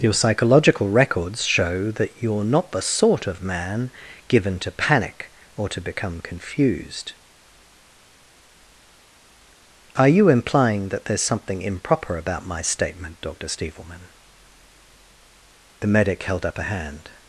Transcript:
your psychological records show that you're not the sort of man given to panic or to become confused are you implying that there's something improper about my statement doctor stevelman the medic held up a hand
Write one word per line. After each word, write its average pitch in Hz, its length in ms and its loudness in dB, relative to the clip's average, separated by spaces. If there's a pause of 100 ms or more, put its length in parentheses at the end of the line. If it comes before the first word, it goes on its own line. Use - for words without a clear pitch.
your 110 120 2
psychological 117 760 4
records 101 540 2
show 92 480 -2
that - 320 -6
you're 104 200 -2
not 135 280 0
the 95 100 -4
sort - 460 0
of 87 160 -8
man 95 480 -6 (380)
given 98 320 2
to 95 100 -6
panic - 600 -2 (240)
or 101 140 -4
to - 100 -10
become 90 420 -8
confused - 920 -4 (2750)
are 135 140 6
you 196 180 8
implying 117 640 4
that - 160 -6
there's 104 160 -2
something 101 400 -4
improper 95 560 -2
about 85 300 -6
my 82 160 -8
statement 82 580 -6
doctor 78 240 -12
stevelman 87 640 -12 (1700)
the 107 60 -2
medic 104 360 2
held 90 240 -4
up 82 120 -6
a - 40 -8
hand 78 480 -8 (200)